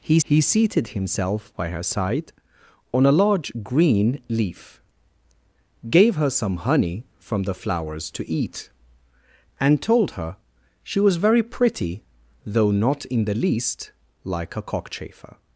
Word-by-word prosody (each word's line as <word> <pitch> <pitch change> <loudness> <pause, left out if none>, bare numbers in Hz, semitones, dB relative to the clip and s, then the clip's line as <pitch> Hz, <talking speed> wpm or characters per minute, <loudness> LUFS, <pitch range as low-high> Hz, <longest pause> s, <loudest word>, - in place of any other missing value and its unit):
He 160 +1 +4
he 150 +1 +4
seated 215 - +2
himself 100 +2 -3
by 85 -1 -4
her 85 0 -6
side 105 - -2 0.6
on 130 +1 +4
a 140 +3 +6
large 195 - +2
green 125 - +2
leaf, 115 -6 -4 1.1
gave 200 - +7
her 150 -4 +1
some 105 -9 -1
honey 85 +7 0
from 105 -4 -4
the 95 -1 -4
flowers 80 -4 -5
to - - -8
eat, - - -4 0.9
and 140 +2 +3
told 225 -3 +3
her 80 -3 -8 0.5
she 200 - -2
was 200 -3 +4
very 220 +6 +4
pretty, 200 - -2 0.4
though 105 0 +2
not 120 +8 +1
in 120 -4 0
the 105 -1 -2
least 115 +1 -1 0.3
like 85 -3 -6
a - - -4
cockchafer. - - -9
115 Hz, 140 wpm, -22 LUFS, 95-155 Hz, 1.1 s, gave